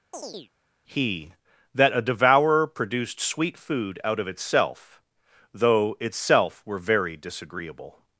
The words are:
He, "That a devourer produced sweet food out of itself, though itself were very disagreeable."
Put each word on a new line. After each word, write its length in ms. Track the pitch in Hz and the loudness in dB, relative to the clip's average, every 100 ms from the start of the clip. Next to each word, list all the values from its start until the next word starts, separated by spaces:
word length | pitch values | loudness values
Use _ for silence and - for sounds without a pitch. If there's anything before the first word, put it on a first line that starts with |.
| _ - 262 196 120 _ _ _ _ | _ -14 -12 -14 -18 _ _ _ _
He, 460 | 143 123 90 78 _ _ _ _ | -4 -2 -4 -10 _ _ _ _
"That 220 | 131 135 120 | 2 4 4
a 60 | |
devourer 680 | 113 110 127 139 156 156 151 | -2 4 6 6 6 2 0
produced 520 | - 110 120 117 - | -4 -4 -4 -6 -6
sweet 380 | - - 170 165 | -8 -4 -6 -6
food 420 | - 139 101 90 | -6 -4 -4 -6
out 160 | 110 107 | -4 -4
of 80 | 95 | -4
itself, 760 | 90 - 143 78 - - _ _ _ _ _ _ | -8 0 2 2 -4 -20 _ _ _ _ _ _
though 440 | 98 117 113 107 - | 0 2 4 2 -4
itself 640 | 113 - - 135 90 - | -8 -6 2 4 4 -6
were 140 | - 98 | -10 -8
very 380 | 87 107 90 80 | 0 0 0 -8
disagreeable." 880 | 90 - 78 87 82 67 67 _ _ | -12 -12 -12 -10 -10 -14 -18 _ _